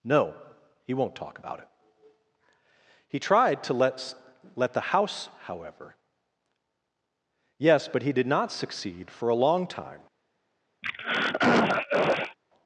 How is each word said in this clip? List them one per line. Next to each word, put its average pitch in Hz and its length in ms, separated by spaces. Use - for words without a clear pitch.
"No; 123 300
he 127 80
won't 127 220
talk - 240
about - 220
it." - 100
"He 139 100
tried 190 460
to - 80
let 131 420
let 123 180
the - 220
house, - 340
however." 85 520
"Yes, 147 320
but 123 140
he 139 100
did 127 140
not 175 260
succeed 92 580
for - 180
a 117 60
long 160 320
time. 90 340